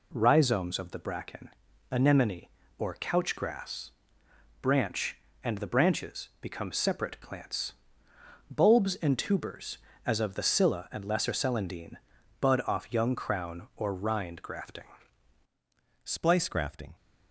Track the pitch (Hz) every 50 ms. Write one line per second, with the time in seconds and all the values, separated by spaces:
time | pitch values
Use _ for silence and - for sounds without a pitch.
0 | _ _ - 123 107 120 139 160 143 120 113 95 90 90 90 - 95 90 - 87
1 | - 101 90 85 - - - - - - - _ _ _ _ _ _ _ 131 123
2 | 131 143 143 139 127 107 90 87 - - _ _ _ _ _ - 110 92 87 -
3 | - - - 180 175 - - - - 82 73 67 - - - - - - _ _
4 | _ _ _ _ _ _ _ - _ _ - _ - 127 143 143 110 90 - -
5 | - - - _ _ _ _ _ - 123 110 98 104 95 - 123 151 190 170 -
6 | - - - - - - _ _ - - - - 104 95 - - - 196 185 -
7 | 110 - - - - - 101 90 - - - - - - - _ _ _ _ _
8 | _ _ _ - - - - - _ _ 120 143 160 214 233 240 202 190 185 -
9 | - 147 135 - - - 202 170 113 101 85 - - - - - - - - -
10 | _ 131 117 104 110 98 95 - - - - - 196 160 101 87 90 - - 107
11 | 98 101 107 107 - - - - - 131 123 113 98 87 82 85 85 87 - -
12 | _ _ _ _ _ _ _ _ - 135 131 123 - - 101 95 - - 117 113
13 | 113 123 127 - - - 107 92 87 85 85 87 104 - _ - 110 101 95 90
14 | 98 107 110 107 95 87 85 85 - - 90 82 - - - - - - - -
15 | - _ _ _ _ _ _ _ _ _ _ _ _ _ _ _ _ _ _ _
16 | _ - - - - 165 180 180 - - - 85 73 71 - - 73 69 - _
17 | _ _ _ _ _ _